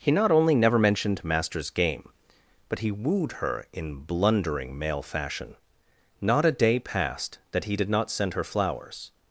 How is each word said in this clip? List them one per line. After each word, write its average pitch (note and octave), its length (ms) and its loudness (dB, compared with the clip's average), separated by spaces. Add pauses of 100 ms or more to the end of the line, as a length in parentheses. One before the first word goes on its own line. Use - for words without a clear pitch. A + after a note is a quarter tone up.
He - 80 2
not G3 220 4
only D#3+ 240 6
never A2+ 240 6
mentioned G#2 440 2
Masters' D#2+ 460 -2
game, D#2+ 400 -2 (600)
but G#2+ 100 -4
he G#2+ 120 -2
wooed C3 420 -2
her A#1+ 380 -4
in D#2 260 -6
blundering D#2+ 800 0
male D2 240 -2
fashion. C#2 500 -6 (680)
Not A#2 240 2
a E3 80 4
day A#2 280 2
passed - 580 -4 (140)
that F2+ 140 -2
he G#2 100 -2
did G2 120 -2
not G#2+ 220 0
send F#2+ 240 -2
her F2+ 100 -2
flowers. - 680 -4 (200)